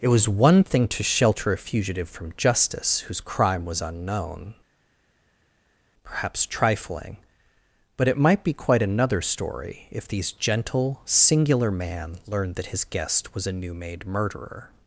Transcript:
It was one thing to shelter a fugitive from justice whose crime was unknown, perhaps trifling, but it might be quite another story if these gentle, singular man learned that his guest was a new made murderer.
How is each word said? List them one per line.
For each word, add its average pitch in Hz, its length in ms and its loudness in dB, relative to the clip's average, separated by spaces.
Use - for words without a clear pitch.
It 127 60 0
was 120 200 4
one 139 360 6
thing 123 240 2
to - 160 -4
shelter 107 500 2
a 90 40 0
fugitive 95 520 -4
from 82 260 -12
justice - 640 0
whose - 200 -8
crime 92 440 0
was 85 180 -6
unknown, 85 720 -8
perhaps - 420 -6
trifling, 95 720 -2
but 131 100 2
it 131 120 2
might 160 240 4
be 160 100 0
quite 120 300 2
another 107 360 2
story - 680 -6
if - 180 -10
these 95 240 -4
gentle, 127 760 -2
singular 143 680 4
man 85 560 -6
learned 98 300 -2
that 92 100 -6
his - 180 -6
guest - 480 -4
was 98 140 -4
a 95 60 -2
new 90 200 -6
made 85 320 -10
murderer. - 640 -4